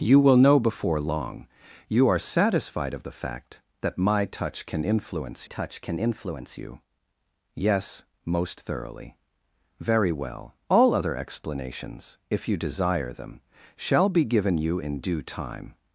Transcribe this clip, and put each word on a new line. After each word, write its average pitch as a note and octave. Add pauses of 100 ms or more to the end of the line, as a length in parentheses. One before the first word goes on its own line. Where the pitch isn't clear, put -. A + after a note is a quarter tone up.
"You B2
will C3+
know C#3
before G2+
long. C2+ (420)
You A#2+
are F#2+
satisfied C3+
of C2+
the C2+
fact - (200)
that F2+
my G2+
touch -
can D#2+
influence E2
touch -
can E2+
influence F2
you?" A1 (760)
"Yes; G2 (200)
most F2
thoroughly." A1+ (640)
"Very G#2
well. A#1 (140)
All A3+
other D#2+
explanations, B1+ (120)
if -
you G#2
desire E2
them, A1 (340)
shall E3
be E3+
given G2+
you D#2+
in D2
due E2
time. A1 (200)